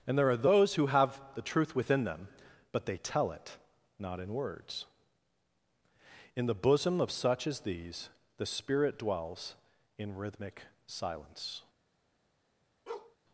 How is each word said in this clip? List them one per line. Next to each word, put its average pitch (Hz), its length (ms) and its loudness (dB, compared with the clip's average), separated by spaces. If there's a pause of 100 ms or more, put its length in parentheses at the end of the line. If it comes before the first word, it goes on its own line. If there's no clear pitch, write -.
And 131 100 2
there 139 120 6
are 123 80 4
those 196 380 6
who 147 120 4
have 135 340 4 (140)
the 113 60 -6
truth - 340 0
within 131 280 2
them, 87 240 -6 (440)
but 113 140 -2
they 98 120 -4
tell 123 340 0
it - 260 -14 (420)
not 90 200 -6
in 92 140 -8
words. 113 520 -8 (1500)
In 123 120 0
the 113 80 2
bosom 147 440 4
of 147 120 2
such - 340 0
as 151 160 -4
these 85 480 -8 (280)
the 107 80 -4
spirit 139 520 -2
dwells 90 580 -4 (440)
in 104 160 -6
rhythmic 101 480 -10 (220)
silence. - 760 -8 (1700)